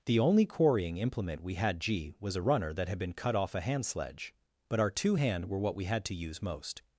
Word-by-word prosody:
The 115 Hz, -2 st, +4 dB
only 195 Hz, -, +7 dB
quarrying 135 Hz, -, +3 dB
implement 100 Hz, -, -3 dB
we 90 Hz, +1 st, -5 dB
had 95 Hz, -1 st, 0 dB
g 80 Hz, -6 st, -2 dB
was 100 Hz, -2 st, -4 dB
a 90 Hz, -, -1 dB
runner 80 Hz, -3 st, +2 dB
that 90 Hz, +1 st, -3 dB
had 95 Hz, -1 st, -4 dB
been 90 Hz, -1 st, -4 dB
cut 120 Hz, +6 st, -2 dB
off 95 Hz, -2 st, 0 dB
a -, -, -1 dB
hand 135 Hz, -1 st, -1 dB
sledge; -, -, -5 dB, 0.4 s
but 115 Hz, -, 0 dB
our 105 Hz, -2 st, +4 dB
two 200 Hz, 0 st, +2 dB
hand 110 Hz, -, +1 dB
were 95 Hz, -1 st, -3 dB
what 105 Hz, +1 st, 0 dB
we 95 Hz, -, -5 dB
had 110 Hz, +1 st, -1 dB
to 100 Hz, -, -3 dB
use 85 Hz, -2 st, -8 dB
most. -, -, -6 dB
100 Hz, 250 wpm, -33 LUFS, 90-120 Hz, 0.4 s, only